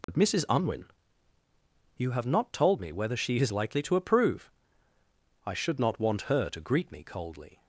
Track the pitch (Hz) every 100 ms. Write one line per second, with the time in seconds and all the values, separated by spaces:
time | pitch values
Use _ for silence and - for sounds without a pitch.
0 | - 147 214 202 - 127 170 80 - _
1 | _ _ _ _ _ _ _ _ _ -
2 | 127 123 120 180 247 - 156 147 87 85
3 | 110 117 - 123 127 101 110 143 147 185
4 | - 233 208 87 - _ _ _ _ _
5 | _ _ _ _ - 98 - 135 117 110
6 | 110 104 - 139 85 - 78 143 180 76
7 | - 95 85 - 78 -